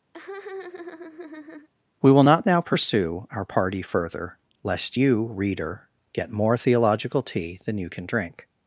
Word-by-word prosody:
We 135 - +8
will 140 +1 +8
not 150 +4 +5
now 175 -3 +4
pursue 95 - +1
our - - -7
party 95 0 -2
further, 85 -1 -6 0.3
lest - - -1
you, 125 -3 +2
Reader, 100 -4 -6 0.2
get - - -6
more 110 +3 +1
theological 120 +1 +1
tea 85 +1 -7
than 110 -2 -4
you 85 -3 -8
can 90 -1 -12
drink. 100 -4 -6
110 Hz, 130 wpm, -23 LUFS, 95-130 Hz, 0.3 s, We